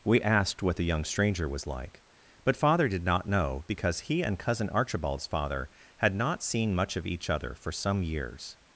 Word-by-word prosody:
We 115 Hz, +3 st, +6 dB
asked 105 Hz, -3 st, +3 dB
what 90 Hz, -1 st, +1 dB
the -, -, 0 dB
young 85 Hz, -2 st, 0 dB
stranger 100 Hz, -1 st, +1 dB
was 70 Hz, +1 st, -6 dB
like, 65 Hz, -4 st, -9 dB, 0.4 s
but 135 Hz, 0 st, +3 dB
Father 155 Hz, +1 st, +5 dB
did 95 Hz, -6 st, -3 dB
not 90 Hz, +3 st, +2 dB
know, 80 Hz, -9 st, 0 dB
because 90 Hz, -4 st, -1 dB
he 155 Hz, -, 0 dB
and 100 Hz, -, -1 dB
cousin 115 Hz, -4 st, -1 dB
Archibald's 70 Hz, -5 st, -1 dB
father 70 Hz, -3 st, -3 dB, 0.3 s
had 110 Hz, -3 st, +3 dB
not 115 Hz, +5 st, 0 dB
seen 110 Hz, -3 st, +1 dB
much 95 Hz, +2 st, 0 dB
of 95 Hz, -, -4 dB
each 85 Hz, -1 st, -5 dB
other -, -, -2 dB
for -, -, -8 dB
some 100 Hz, -1 st, 0 dB
years. 75 Hz, -7 st, -6 dB
95 Hz, 200 wpm, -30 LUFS, 80-105 Hz, 0.4 s, We